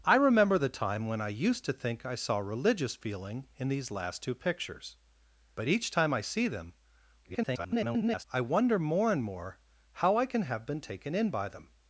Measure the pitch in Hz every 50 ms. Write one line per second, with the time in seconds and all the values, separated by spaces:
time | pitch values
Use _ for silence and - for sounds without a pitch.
0 | - 160 208 254 285 269 240 220 208 202 196 175 139 127 - - 113 98 104 104
1 | 113 110 113 110 107 104 104 110 156 233 240 - - - 127 - - 120 117 113
2 | - 127 127 - - - 110 101 101 98 110 117 143 214 247 185 143 117 - -
3 | - 110 101 92 95 98 110 127 135 - - - 131 135 135 139 131 - 104 98
4 | 90 90 87 - - 131 123 - - 180 170 - - - 80 - - - - _
5 | _ _ _ _ _ _ _ _ _ _ _ - 110 131 185 233 226 - - 175
6 | 160 151 139 110 - - - 214 240 220 127 92 85 85 - _ _ _ _ _
7 | _ _ _ _ _ - - - 233 - 123 - - - - 233 208 117 117 240
8 | 196 226 226 - - _ - 127 123 117 156 196 247 247 226 185 160 151 160 185
9 | 220 226 202 143 117 107 95 90 87 92 - _ _ _ _ _ _ _ _ -
10 | - 185 208 226 262 254 - 233 185 123 120 110 113 - 143 156 - - 98 92
11 | - 143 156 202 226 208 135 104 98 98 - 78 78 - _ _ _